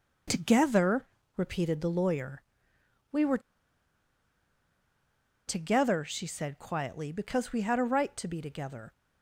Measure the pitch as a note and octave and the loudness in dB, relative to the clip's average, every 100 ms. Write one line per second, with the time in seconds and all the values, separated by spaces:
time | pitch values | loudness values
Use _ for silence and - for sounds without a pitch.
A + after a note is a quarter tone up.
0 | _ _ - - E3 A#3 D4+ G#3 F3+ B3 | _ _ -4 -2 4 6 8 6 4 2
1 | - _ _ - F3+ - E3 D#3 E3+ F3 | -2 _ _ -6 -4 -2 0 0 0 0
2 | F#3 D3+ C3 C#3 _ _ _ _ _ _ | 0 0 -4 -14 _ _ _ _ _ _
3 | _ D4 D4 C4 _ _ _ _ _ _ | _ 0 2 0 _ _ _ _ _ _
4 | _ _ _ _ _ _ _ _ _ _ | _ _ _ _ _ _ _ _ _ _
5 | _ _ _ _ - F3+ D#3+ A#3 C4 E3+ | _ _ _ _ -8 -8 2 2 4 0
6 | D3 - E3+ - D3 C#3 - D#3+ C#3 - | -2 -8 -8 -6 -8 -8 -6 -4 -4 -6
7 | D3 F3 - B3+ B3 A#3+ G3+ A#3+ A#3+ G#3 | -8 -8 -2 -4 -2 -4 0 0 2 0
8 | F#3 - F#3 E3 D3 C#3+ C3+ B2+ A2 _ | 0 -6 -8 -8 -8 -10 -10 -10 -16 _
9 | _ _ | _ _